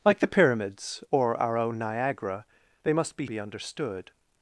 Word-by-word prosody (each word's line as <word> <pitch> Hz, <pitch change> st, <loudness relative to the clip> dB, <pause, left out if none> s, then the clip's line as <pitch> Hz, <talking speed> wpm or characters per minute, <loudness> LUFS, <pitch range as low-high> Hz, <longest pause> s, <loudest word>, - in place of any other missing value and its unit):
Like 205 Hz, 0 st, +7 dB
the -, -, +4 dB
Pyramids, 110 Hz, -, +3 dB
or 125 Hz, -5 st, +3 dB
our 115 Hz, 0 st, +1 dB
own 115 Hz, 0 st, -1 dB
Niagara, 110 Hz, -3 st, -3 dB, 0.4 s
they 155 Hz, -, +4 dB
must 165 Hz, 0 st, 0 dB
be 145 Hz, -, -4 dB
be 110 Hz, -3 st, -6 dB
understood. 100 Hz, -2 st, -7 dB
115 Hz, 165 wpm, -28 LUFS, 105-140 Hz, 0.4 s, Like